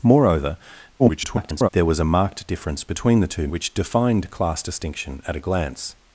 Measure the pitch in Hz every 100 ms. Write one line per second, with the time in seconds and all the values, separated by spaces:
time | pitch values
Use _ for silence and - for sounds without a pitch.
0 | 120 139 120 80 71 80 - - - _
1 | 135 80 - 110 - - 110 92 82 80
2 | 78 87 98 - - 87 - 73 - 85
3 | 123 117 87 - 71 82 - - - 120
4 | 123 107 85 - 87 - - - 78 73
5 | - 67 - 78 92 92 73 - - -
6 | _